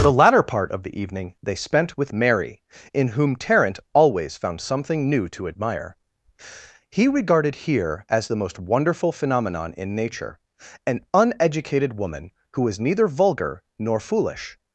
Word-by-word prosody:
The 145 - +7
latter 130 - +8
part - - -3
of 95 - -6
the - - -10
evening 95 -2 -8
they 100 - -3
spent 155 0 0
with 140 -5 -3
Mary, 120 +2 +1 0.3
in 135 -1 +2
whom 135 +3 +1
Tarrant 125 - +3
always - - +4
found 85 -2 -6
something 140 +1 -2
new 120 -12 0
to - - -8
admire. - - -6 0.9
He 220 +7 +3
regarded 165 - +2
here 105 - -1
as 110 -2 +1
the 115 - -2
most 95 -2 -5
wonderful 160 - +1
phenomenon 105 - -2
in 95 +2 -6
nature 110 +1 -5 0.5
an - - -2
uneducated 155 - +2
woman 80 -9 -7 0.2
who 130 - -1
was 110 -5 -1
neither 190 - +2
vulgar 190 +5 0
nor 110 0 -2
foolish. 215 0 -3
130 Hz, 155 wpm, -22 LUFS, 105-155 Hz, 0.9 s, latter